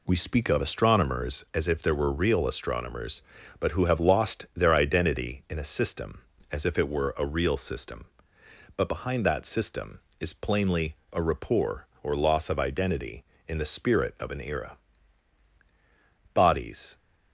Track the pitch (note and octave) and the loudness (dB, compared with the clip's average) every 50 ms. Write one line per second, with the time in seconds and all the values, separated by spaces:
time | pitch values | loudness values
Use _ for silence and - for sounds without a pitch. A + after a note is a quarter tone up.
0 | _ - F#2 F2 - - - A#2+ A2+ - D#2 C#2+ C#2+ - - - A2 A2+ A2+ G2+ | _ 0 0 2 0 2 0 0 2 2 0 2 2 0 2 4 4 4 6 4
1 | D#2 C2+ B1+ B1 B1 B1 - - - _ - - D#2+ E2+ D#2+ D#2 - E2+ D2+ C#2+ | 4 2 0 -4 -4 -4 -6 -8 -10 _ -4 -2 0 0 -2 0 0 0 2 2
2 | D2 C#2+ C#2 C#2+ F2+ A2+ A2 F2+ D2 B1+ - - - - A#1+ A#1+ A#1+ A#1+ A#1 A#1+ | 0 0 0 0 0 2 2 2 0 0 -2 -2 -2 -2 -4 -4 -6 -8 -8 -8
3 | A1+ A1 - - _ _ - - - - - - - D#2 D#2+ F#2+ F2+ E2+ E2+ D#2+ | -6 -6 -8 -8 _ _ -20 -20 -20 -20 -10 -4 -4 -2 2 2 4 4 4 4
4 | E2+ F2 F#2+ G#2+ A2 G#2+ - - - - _ - F2 E2 D#2+ D2+ D2 D2 F2+ F2 | 6 4 6 6 4 0 -2 -4 -6 -14 _ 2 4 4 6 4 4 2 2 2
5 | F2 E2 C2+ C2+ B1 B1 C2 C2+ _ _ D#2+ D#2 D2 - - - A#2 - - - | 2 2 0 -2 -6 -10 -12 -14 _ _ -8 -6 -2 -2 0 0 2 0 0 -2
6 | A1 G#1 G1+ - _ _ _ _ - _ - D2 - E2+ - - D#2 C#2 C#2+ C#2+ | -4 -12 -14 -20 _ _ _ _ -14 _ -6 -2 -2 -2 0 0 -2 0 -2 -2
7 | C#2 C2+ - - D2 C#2+ D2 E2+ E2+ E2 C#2+ C2+ - - C2 - - - A1+ A1+ | -2 -2 -2 -2 -4 -2 0 0 0 0 0 0 -2 -4 -4 -4 -6 -6 -8 -16
8 | - _ _ _ _ _ _ _ - - - - - - - - F#2+ - - - | -16 _ _ _ _ _ _ _ -20 -20 -20 -20 -20 -14 -4 -4 -2 -2 -2 -6
9 | - B2+ B2+ B2 G2+ F2 D#2 C2 - - - A2 G#2+ - - - G1+ G1+ G1+ - | -4 -4 -4 0 0 0 0 0 -2 -2 -2 0 0 -2 -2 -4 -10 -10 -16 -20
10 | _ _ _ _ - - - _ - - G#2 G#2 G2+ F#2+ F2+ E2 D#2+ D2+ - _ | _ _ _ _ -2 -2 -2 _ -2 0 0 2 2 2 0 0 0 -4 -6 _
11 | _ _ - F2 E2 E2 D2+ - - - B2+ G2+ C2 G#1 G#1 - - _ _ _ | _ _ -6 -2 -2 -2 -2 -2 -2 -2 0 0 0 -2 -4 -8 -12 _ _ _
12 | - C#2+ C#2+ D2 D2 D#2 D#2 D#2+ - - D#2+ C#2+ C2+ C#2 C#2+ D#2+ F#2 F#2 E2+ C#2 | -6 -4 -2 2 2 2 2 2 0 -2 -2 -2 -2 -2 -2 -2 -2 0 -2 -2
13 | - A1 G#1+ - _ _ _ _ _ - D#2+ D#2 D2 - - - - B2 A#2 E2+ | -4 -10 -12 -16 _ _ _ _ _ -8 -6 -2 0 0 -2 0 2 2 2 2
14 | B1+ - - - - C2 C#2 C#2+ A1+ C2+ D2 C2 G#1+ - - _ _ _ _ _ | 2 -2 -6 -8 -10 -8 -8 -8 -8 -6 -6 -8 -8 -10 -16 _ _ _ _ _
15 | _ _ _ _ _ _ _ _ _ _ _ _ _ _ _ _ _ _ _ _ | _ _ _ _ _ _ _ _ _ _ _ _ _ _ _ _ _ _ _ _
16 | _ _ _ _ _ _ _ G#2 F#2 E2+ D#2 C2+ A#1 A1+ G#1 - - - - _ | _ _ _ _ _ _ _ 6 6 6 6 2 -2 -8 -8 -8 -10 -10 -12 _
17 | _ _ _ _ _ _ | _ _ _ _ _ _